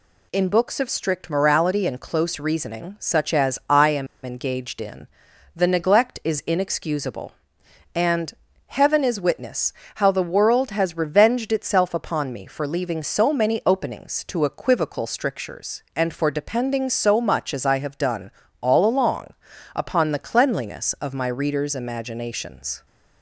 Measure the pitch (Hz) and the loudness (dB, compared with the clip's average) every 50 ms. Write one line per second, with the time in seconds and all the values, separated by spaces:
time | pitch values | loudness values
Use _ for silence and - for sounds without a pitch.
0 | _ _ _ _ _ _ - 196 190 180 180 220 240 - - - 269 - - - | _ _ _ _ _ _ 0 0 0 4 2 2 2 0 -4 -6 -4 -4 -4 -4
1 | - 190 185 180 - - 151 143 147 151 147 156 170 180 190 208 196 151 123 127 | -2 -2 -2 -2 -4 -4 0 2 4 4 6 4 4 2 2 0 0 -2 -4 -4
2 | - - - 156 165 170 - - 147 156 160 160 - 113 107 110 143 180 202 _ | -8 -2 0 0 0 0 -4 -4 -2 -2 -2 -2 -4 -8 -8 -8 -10 -12 -12 _
3 | - - - 160 151 - - 147 135 135 127 - _ - 147 143 147 156 151 143 | -6 -2 -2 0 0 0 0 2 2 0 -2 -6 _ 2 4 6 6 4 2 -2
4 | 135 131 _ _ - 127 123 123 - 135 127 127 123 123 - - 107 104 - - | -4 -8 _ _ -10 -10 -10 -6 -4 -4 -4 -4 -6 -8 -10 -10 -10 -10 -10 -16
5 | - _ _ _ _ _ _ _ - - _ 165 175 180 185 180 175 185 196 226 | -18 _ _ _ _ _ _ _ -20 -20 _ 0 2 2 2 2 4 4 4 4
6 | 254 - _ - _ 226 156 147 _ - 165 175 196 190 - - - 160 147 147 | 4 2 _ -6 _ -2 -4 -2 _ -2 -2 -2 -2 -4 -6 -6 -4 -4 -4 -2
7 | 139 131 - - 92 - _ _ _ _ _ _ _ _ _ _ _ _ _ 170 | -4 -6 -8 -8 -12 -12 _ _ _ _ _ _ _ _ _ _ _ _ _ 0
8 | 175 175 170 170 165 156 - _ _ _ _ _ _ _ - 269 277 294 302 302 | 0 2 0 0 -2 -6 -10 _ _ _ _ _ _ _ 2 4 4 4 4 4
9 | 285 247 226 214 175 180 - - 123 110 135 - - - _ - - - - - | 2 0 0 2 0 0 0 0 -6 -10 -8 -6 -6 -6 _ -10 -20 -20 -4 2
10 | 208 196 185 190 180 170 170 202 208 220 240 254 262 247 208 208 190 170 160 165 | 2 4 4 2 0 2 2 4 4 6 4 4 2 -2 0 -2 -2 -2 0 -4
11 | 160 151 151 202 214 226 247 247 226 - 220 208 - - - 190 185 - - 160 | -4 4 6 6 6 8 6 0 -2 -2 -2 -2 -2 2 2 2 2 2 -2 -6
12 | - - 170 156 143 135 120 98 95 - - - 151 143 156 180 180 165 165 160 | -4 -2 -2 -2 -2 -2 -4 -8 -10 -12 -6 -6 -4 -4 -2 -4 -2 -2 -4 -4
13 | 151 - - - 214 277 311 254 220 214 226 - _ - 190 190 - 127 110 82 | -4 -4 0 2 2 2 4 2 0 0 0 0 _ 2 2 2 0 -8 -8 -10
14 | - - - - - - - 170 151 143 _ - - - 254 202 165 - - - | -10 -10 -10 -10 -10 -6 -2 0 0 0 _ -2 2 2 2 2 2 -4 -2 -6
15 | 113 - - - - 139 - - - - - - - - - - _ _ _ 156 | -6 -6 -6 -4 -4 -4 -4 -6 -12 -12 -14 -14 -12 -12 -14 -14 _ _ _ -2
16 | 165 165 - - 165 151 139 151 - - - 233 254 269 262 269 262 262 - - | -2 -2 0 0 0 0 0 -2 -6 -2 -2 -2 0 0 0 -2 -2 -2 -4 0
17 | - 208 208 233 240 214 160 117 - - - 131 - 139 135 135 139 143 139 _ | 2 2 2 4 2 2 0 0 -2 -4 -6 -2 0 2 0 2 0 -6 -4 _
18 | 147 127 117 95 92 98 _ _ _ _ _ _ - 127 131 156 190 220 247 269 | -2 -2 -2 -2 -8 -14 _ _ _ _ _ _ 2 4 4 6 4 4 2 2
19 | 254 190 113 - - - - _ _ - - - - - - - 147 - - 175 | 2 0 0 -2 -8 -14 -20 _ _ -20 -20 -20 -20 -8 -6 -6 -6 0 0 0
20 | 160 156 147 139 - - - 233 269 285 214 147 117 101 80 73 - - - _ | 2 2 0 -4 -6 0 2 2 2 4 0 -2 -4 -6 -10 -8 -6 -8 -6 _
21 | 156 139 131 135 127 127 123 127 143 147 143 143 143 147 131 131 123 120 120 117 | -6 -6 -4 -4 -4 -2 -2 -2 -2 -2 0 -2 -2 -2 -4 -6 -6 -4 -4 -4
22 | 117 117 113 117 120 120 117 - - - 69 67 - - - - _ _ _ _ | -6 -6 -6 -6 -6 -6 -6 -8 -10 -10 -14 -12 -10 -10 -10 -10 _ _ _ _
23 | _ _ _ _ | _ _ _ _